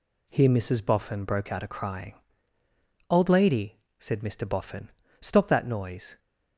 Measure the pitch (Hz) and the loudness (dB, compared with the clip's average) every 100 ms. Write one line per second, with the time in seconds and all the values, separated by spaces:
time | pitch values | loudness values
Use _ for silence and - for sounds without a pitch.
0 | _ _ _ - 135 123 - 123 104 107 | _ _ _ 4 4 4 0 -2 0 0
1 | - 101 98 101 101 95 104 - 104 92 | -2 -8 -4 -4 -4 -8 -8 -8 -8 -8
2 | 104 - _ _ _ _ _ _ _ _ | -12 -18 _ _ _ _ _ _ _ _
3 | _ 175 180 185 202 123 101 _ _ _ | _ 2 4 4 4 2 -4 _ _ _
4 | - 110 113 - 104 98 - - - _ | -6 -4 -4 -6 -4 -4 -6 -14 -14 _
5 | _ _ - 202 - 131 123 110 92 92 | _ _ 2 2 4 0 0 -6 -6 -10
6 | - - _ _ _ | -14 -18 _ _ _